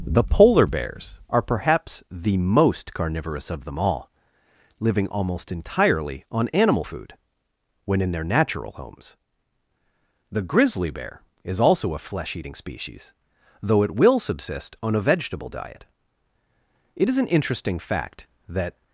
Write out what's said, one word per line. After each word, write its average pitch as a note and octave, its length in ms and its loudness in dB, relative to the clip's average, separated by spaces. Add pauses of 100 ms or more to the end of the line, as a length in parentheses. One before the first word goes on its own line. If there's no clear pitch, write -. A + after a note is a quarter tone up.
The A#2 200 2
Polar G3+ 420 6
Bears - 540 -8 (100)
are A#2+ 140 2
perhaps - 640 -2
the F#2+ 260 -2
most G2 580 2
carnivorous D#2+ 580 -6
of D2+ 140 -8
them C#2+ 120 -8
all, F2 340 -2 (680)
living G#2 280 0
almost F#2 440 -4
entirely D#2+ 800 -2
on A2+ 220 -2
animal D#3+ 320 2
food, A#1+ 300 -12 (680)
when F#2+ 160 0
in F#2 120 0
their E2 120 -2
natural E2+ 500 -2
homes. - 420 -14 (1160)
The G2+ 120 -2
Grizzly G2 480 2
Bear B1+ 300 -12 (220)
is F#2+ 160 -4
also A2+ 360 4
a - 20 -6
flesh - 380 -8
eating C#2+ 180 -10
species, - 580 -12 (480)
though G#2 220 4
it F#2+ 140 0
will A3 240 6
subsist - 640 -6
on A2 100 0
a G#2+ 80 2
vegetable A2+ 480 -2
diet. - 360 -12 (1120)
It G3+ 120 4
is C4 80 0
an C4 100 2
interesting B2 520 0
fact - 480 -6 (220)
that F2 260 -4 (180)